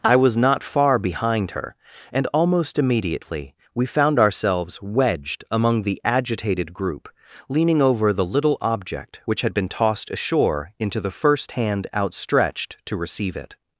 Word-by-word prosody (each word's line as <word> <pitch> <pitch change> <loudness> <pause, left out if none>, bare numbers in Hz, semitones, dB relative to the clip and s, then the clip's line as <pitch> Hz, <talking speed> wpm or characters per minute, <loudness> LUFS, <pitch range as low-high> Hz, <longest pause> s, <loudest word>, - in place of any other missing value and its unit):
I 125 - +6
was 130 -2 +5
not 130 +4 +3
far 140 -3 +3
behind 105 +1 -2
her, - - -8 0.4
and 135 +1 0
almost 170 -1 +2
immediately 105 - -2 0.2
we 120 +1 0
found 145 +1 +2
ourselves 95 -5 +2
wedged 105 - -1
among 115 0 +2
the 100 -1 -3
agitated 110 -8 -1
group 90 -6 -6 0.4
leaning 160 +2 +3
over 115 -6 +3
the 95 -1 0
little 145 +11 +1
object 115 -5 -5
which - - -1
had - - -1
been 95 -3 -1
tossed 110 +2 0
ashore 75 +4 0
into 105 -3 -2
the 100 - -4
first 145 +6 +1
hand 105 -5 -2
outstretched 100 -3 0
to - - -4
receive 90 +2 -1
it. - - -11
110 Hz, 150 wpm, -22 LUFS, 95-130 Hz, 0.4 s, I